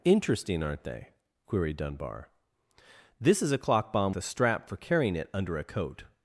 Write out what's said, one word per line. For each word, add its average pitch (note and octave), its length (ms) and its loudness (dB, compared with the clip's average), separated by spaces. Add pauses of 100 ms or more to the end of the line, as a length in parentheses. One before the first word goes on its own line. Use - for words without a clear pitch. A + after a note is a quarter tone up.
"Interesting, G#2 600 2
aren't D2 180 -4
they?" A#1+ 280 -10 (360)
queried D#2+ 320 -2
Dunbar. C#2+ 520 -8 (880)
"This D#3+ 240 4
is D3+ 80 0
a C3+ 80 0
clock A2 340 2
bomb G2 220 2
a F#2 60 -4
strap - 480 0
for F#2+ 80 -8
carrying B2+ 400 0
it D#2 160 -4
under F2+ 240 -2
a D2+ 80 -6
coat. - 400 -6 (200)